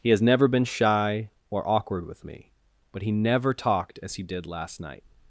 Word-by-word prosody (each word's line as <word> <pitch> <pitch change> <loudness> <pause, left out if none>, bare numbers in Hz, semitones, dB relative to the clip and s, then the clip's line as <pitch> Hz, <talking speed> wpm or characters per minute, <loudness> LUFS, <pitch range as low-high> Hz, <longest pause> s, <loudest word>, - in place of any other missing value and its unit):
He 120 - 0
has 110 -2 +6
never 130 +4 +6
been 125 -1 +2
shy 105 -2 +1 0.2
or 100 -2 -4
awkward 100 -5 -1
with - - -16
me, - - -17 0.4
but 95 - -10
he 110 - -2
never 120 +5 +2
talked 125 - -2
as - - -8
he 100 - -9
did 90 -1 -8
last 85 -2 -9
night." - - -13
105 Hz, 205 wpm, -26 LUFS, 100-120 Hz, 0.4 s, has